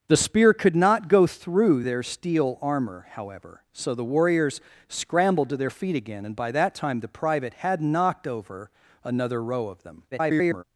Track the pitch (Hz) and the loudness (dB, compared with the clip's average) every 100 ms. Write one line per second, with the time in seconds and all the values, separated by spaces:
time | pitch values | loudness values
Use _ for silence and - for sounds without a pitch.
0 | _ 156 - 214 226 214 196 165 190 220 | _ 2 4 6 6 6 2 4 4 2
1 | 170 196 175 - - 180 226 135 123 123 | 4 6 6 0 -2 2 4 4 0 -4
2 | 120 - 180 160 131 120 143 143 113 90 | -6 -8 -2 0 0 -2 -4 -2 -4 -8
3 | - - 101 95 87 85 _ - 151 120 | -16 -14 -12 -14 -18 -20 _ -10 -6 -6
4 | 120 147 170 170 147 - _ - _ - | -2 2 2 2 0 -4 _ -20 _ -12
5 | - 170 190 180 135 139 131 - 190 151 | -2 2 2 2 0 -2 -4 -4 -4 -4
6 | 110 104 104 107 117 135 190 - 151 120 | -6 -10 -10 -8 -4 0 -2 -2 -4 -4
7 | 110 - 160 151 123 - 180 185 151 160 | -8 -6 -2 -2 -4 -6 -4 -2 -2 0
8 | 185 - 147 117 98 95 - _ _ _ | 0 -2 -8 -10 -10 -16 -16 _ _ _
9 | 127 123 123 120 117 127 107 90 87 80 | -6 -4 -2 -4 -4 -4 -6 -10 -18 -20
10 | _ 131 160 156 170 92 87 | _ -4 0 2 0 -2 -8